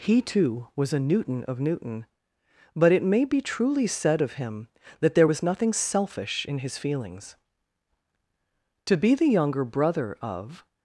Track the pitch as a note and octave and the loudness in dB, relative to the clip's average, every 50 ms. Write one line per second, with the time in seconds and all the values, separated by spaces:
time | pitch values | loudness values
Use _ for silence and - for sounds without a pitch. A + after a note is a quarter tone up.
0 | - - A3 B3 A#3+ - - G#3 F3 B2+ A2 A#2+ A#2+ - _ - C#3 C3+ D#3+ C#3 | 2 4 2 2 2 2 0 2 2 2 0 -4 -10 -10 _ -4 -2 -2 0 -2
1 | C3+ C#3 E3+ F3 - - B2+ B2 A#2 - B2+ A#2+ C#3 D3+ E3+ - - A#2 A2 A2 | 0 2 0 0 0 -2 -6 -6 -6 -6 -6 -4 -2 -2 -2 -4 -6 -10 -10 -10
2 | A2+ _ _ _ _ _ _ _ _ _ _ _ _ _ _ D#3 E3 E3+ F#3 F3+ | -12 _ _ _ _ _ _ _ _ _ _ _ _ _ _ 4 6 6 6 6
3 | - F#3+ G3 A#3 C#4+ C4+ D4 C#4 - - - - A3+ C4+ C#4+ C#4+ B3 G3 - - | 4 2 2 2 2 2 0 -2 -2 -4 -2 0 0 0 2 0 0 -2 -2 0
4 | - D#3 D#3 D#3 D3+ A#2+ - - C3 A2+ G#2+ G#2+ A2+ _ _ _ _ - - _ | 0 0 2 2 0 -2 -2 -8 -8 -6 -8 -10 -12 _ _ _ _ -20 -6 _
5 | D#3 D#3+ D#3+ E3+ D#3+ D#3 D#3 - - F3 F#3+ - A#3 A3+ G#3 - - - - G3 | 0 2 6 6 6 6 4 0 0 -2 -2 0 -2 -2 0 -2 -4 -2 0 -2
6 | G3+ F#3+ - - G2 - - - - - C#3+ C3+ B2+ C3 - - - C#3+ D3 C#3 | -2 -2 -6 -10 -8 -6 -8 -8 -6 -6 -6 -6 -6 -8 -8 -6 -4 -4 -4 -4
7 | A#2 F#2 F2 F#2+ - - - _ _ _ _ _ _ _ _ _ _ _ _ _ | -6 -8 -12 -14 -16 -18 -20 _ _ _ _ _ _ _ _ _ _ _ _ _
8 | _ _ _ _ _ _ _ _ _ _ _ _ _ _ _ _ _ - G3+ D3+ | _ _ _ _ _ _ _ _ _ _ _ _ _ _ _ _ _ 0 0 2
9 | F3 A3+ C#4 C#4 E4 D4+ A3+ F3+ D3+ C#3+ C#3 C#3 C3+ A#2 - C3+ D3 E3 E3 E3 | 4 2 4 4 4 4 4 4 2 2 0 -2 -4 -4 -2 0 0 0 0 -2
10 | B2+ G#2 - _ - A2+ F#2 F2 G2+ A#2+ E3+ F3 _ _ _ _ | -4 -6 -8 _ -8 -8 -8 -8 -10 -12 -16 -20 _ _ _ _